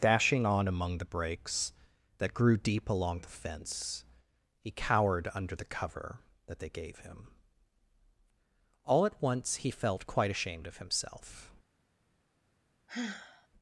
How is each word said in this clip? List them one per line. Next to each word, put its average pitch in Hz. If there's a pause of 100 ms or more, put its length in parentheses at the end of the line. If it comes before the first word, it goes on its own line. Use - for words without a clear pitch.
Dashing 113
on 98
among 90
the 90
brakes - (440)
that -
grew 117
deep 107
along 90
the -
fence - (560)
he 107
cowered 98
under 95
the -
cover - (260)
that 85
they -
gave 82
him. 95 (1500)
All 147
at 208
once 127
he -
felt -
quite 104
ashamed 85
of 85
himself. - (2000)